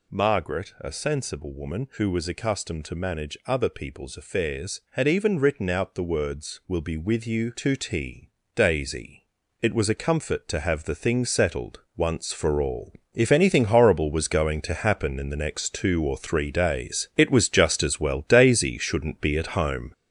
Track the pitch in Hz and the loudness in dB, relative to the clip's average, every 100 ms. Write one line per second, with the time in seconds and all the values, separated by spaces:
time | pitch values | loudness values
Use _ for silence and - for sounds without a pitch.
0 | _ 98 104 101 - 78 - - 71 - | _ 2 4 4 0 -6 -6 -10 -10 -6
1 | 147 147 - 73 71 69 71 90 135 - | -2 -2 -4 -8 -10 -10 -8 -6 -8 -2
2 | 104 87 82 85 113 101 - 82 76 82 | 0 0 -4 -6 -4 -4 -6 -8 -8 -6
3 | 92 80 73 - - 127 107 - 71 - | -4 -4 -8 -10 -4 -2 -2 -2 -12 -10
4 | 67 - - 98 80 67 90 - _ - | -14 -14 -6 -4 -2 -4 -8 -12 _ -2
5 | 135 185 214 180 139 - 92 90 92 - | 2 2 2 2 2 2 -2 0 -2 -4
6 | 87 78 73 71 - - - 87 82 80 | -2 0 -2 -6 -12 -16 -6 -4 -4 -4
7 | 87 117 113 113 117 - 139 135 - 85 | -2 -2 -2 -4 -4 -4 -2 -2 -4 -6
8 | 64 60 - _ _ - 98 78 71 67 | -6 -12 -20 _ _ 2 2 2 -4 -10
9 | 55 - _ _ _ _ 117 113 104 107 | -12 -20 _ _ _ _ 0 2 0 0
10 | - 165 - - - 80 85 78 80 76 | 0 -2 0 -6 -4 -4 -2 -2 -4 -2
11 | 117 123 120 - 98 69 58 - _ - | 0 0 0 2 0 0 -8 -14 _ -2
12 | 82 82 - - 80 73 69 62 - - | -2 -2 -6 -2 0 2 0 -4 -10 -20
13 | _ - 113 147 190 151 107 117 120 82 | _ -2 4 6 6 4 6 8 8 6
14 | 78 78 - 82 78 76 - 85 107 101 | 2 0 0 2 2 -2 -4 -2 0 0
15 | 73 67 69 73 76 - - - 98 85 | -2 -4 -6 -4 -4 -4 -8 -2 0 2
16 | 73 67 - 80 73 85 87 67 60 - | 0 -4 -2 -2 0 0 0 0 -4 -8
17 | - - 156 131 - - 82 - 73 - | -4 0 4 4 4 4 4 2 -2 -2
18 | 73 67 - 120 131 117 67 58 - 76 | -2 -2 6 8 8 6 0 -4 -4 -2
19 | 78 - 80 76 - 98 73 65 64 _ | -4 -2 0 0 -2 -2 -2 -2 -8 _
20 | _ | _